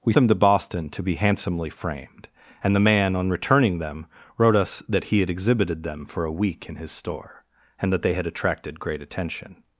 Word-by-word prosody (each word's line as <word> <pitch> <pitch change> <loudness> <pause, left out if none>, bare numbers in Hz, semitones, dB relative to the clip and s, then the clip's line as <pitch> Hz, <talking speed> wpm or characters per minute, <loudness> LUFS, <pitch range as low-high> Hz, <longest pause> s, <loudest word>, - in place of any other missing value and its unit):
We 115 - +3
them 125 -1 +6
to 110 - +6
Boston 100 -6 +2
to 95 - -7
be 90 -3 -1
handsomely 90 -5 0
framed, - - -9 0.4
and 100 0 +3
the 100 - +4
man, 100 -2 +5
on 90 0 -1
returning 115 0 +3
them, 80 0 -8 0.3
wrote 115 -2 +6
us 100 -2 +1
that - - 0
he 105 - +2
had 95 -1 0
exhibited 90 -3 0
them 75 -2 -8
for 85 - -5
a 80 - -4
week 90 +1 -3
in - - -10
his - - -8
store, - - -8 0.4
and 95 -1 0
that 95 - 0
they - - +2
had 90 -1 -3
attracted 85 - -4
great 75 -1 -5
attention. 80 +3 -8
95 Hz, 210 wpm, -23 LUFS, 85-100 Hz, 0.4 s, them